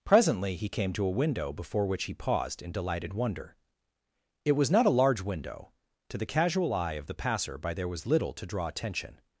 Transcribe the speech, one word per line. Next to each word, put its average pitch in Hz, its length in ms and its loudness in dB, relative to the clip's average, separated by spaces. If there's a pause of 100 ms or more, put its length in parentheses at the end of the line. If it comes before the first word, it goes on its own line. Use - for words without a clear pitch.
Presently 117 520 6
he 104 120 -4
came 95 260 0
to 101 120 0
a 95 40 2
window 95 440 0
before 90 320 -2
which 95 200 -2
he 95 80 -8
paused 76 480 -2
in 87 100 -8
delighted 87 420 -4
wonder. 104 420 -4 (880)
It 147 100 2
was 135 180 4
not 220 140 6
a 220 40 6
large 127 320 4
window; 82 500 -6 (380)
to - 80 -8
the 107 80 -2
casual 165 480 0
eye 87 200 0
of 76 140 -6
the - 60 -6
passer 113 440 -4
by 85 160 -4
there 90 140 -4
was 87 180 -6
little 110 280 0
to - 120 -10
draw 90 220 -4
attention. - 540 -8 (180)